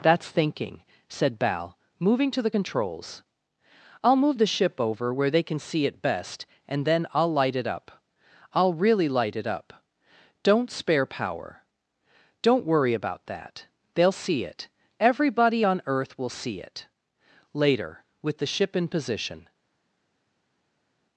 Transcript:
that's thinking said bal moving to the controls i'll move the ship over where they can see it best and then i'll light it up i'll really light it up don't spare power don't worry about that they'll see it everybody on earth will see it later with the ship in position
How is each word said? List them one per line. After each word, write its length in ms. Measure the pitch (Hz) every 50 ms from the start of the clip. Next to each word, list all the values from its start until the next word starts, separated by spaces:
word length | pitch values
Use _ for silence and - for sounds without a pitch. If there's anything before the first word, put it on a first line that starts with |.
| -
that's 260 | 160 156 135 - -
thinking 520 | - 175 156 151 - - 117 92 92 87 _ _ _ _ _
said 300 | _ - - 156 135 117
bal 400 | 107 123 110 92 85 87 90 - _ _ _ _ _
moving 320 | 170 190 240 240 285 277
to 100 | - 269
the 100 | 214
controls 760 | 220 - 208 180 - - 135 107 92 82 80 - - - - _ _ _ _ _ _ _ _ _ _ _ - - - - - -
i'll 120 | 233 269
move 220 | 269 269 294 285
the 80 | 220 226
ship 340 | 190 - - 208 175 - -
over 320 | 120 110 110 107 123 123
where 200 | 127 135 139 139
they 100 | 143 165
can 160 | 160 - 160
see 300 | 147 - - - 165 143
it 160 | 127 - - -
best 420 | 139 110 90 - - - - - _ _ _ _
and 180 | - 143 143 139
then 220 | 151 160 170 165 - -
i'll 180 | 147 165 170 160
light 220 | 143 131 131 127
it 100 | 131 113
up 380 | 113 90 - _ - - _ _ _ _ _ _ _ _ - - _ -
i'll 220 | 165 185 190 170
really 340 | 156 185 226 226 202 170 147
light 260 | 131 123 117 107 -
it 120 | 113 101
up 340 | 113 98 78 - _ - _ _ _ _ _ _ _ _ - _ _ _ _ _
don't 260 | 196 208 233 247 -
spare 380 | - - - - 160 139 135
power 560 | - - - 117 95 85 82 82 - - - _ _ _ _ _ _ _ _ _ _ _ _ _ _ _ _ -
don't 220 | 226 254 254 -
worry 280 | 160 160 151 135 123 117
about 320 | 107 107 98 87 - _
that 400 | - 101 82 - - _ - - _ _ _ _ _ _
they'll 180 | 170 170 190 190
see 300 | - - - 170 123 95
it 240 | 80 - - - _ _ _ _ _ _ _
everybody 640 | 202 240 254 - 302 285 208 233 233 233 226 233 220
on 160 | 190 185 180 -
earth 320 | 139 135 131 135 - -
will 120 | - 131 120
see 300 | - - - 127 101 87
it 280 | - - _ - - _ _ _ _ _ _ _ _ _ _ _ _ _ -
later 500 | 147 147 147 135 104 90 78 82 - _ _ _ _
with 180 | - 151 147 -
the 60 | 147
ship 300 | - - - 196 185 -
in 140 | 185 175 156
position 580 | - 165 135 - 110 95 - - 87 78 82 _ _ _ _ _ _ _ _ _ _ _ _ _ _ _ _ _ _ _ _ _ _ _ _ _ _ _ _ _ _ _ _ _ _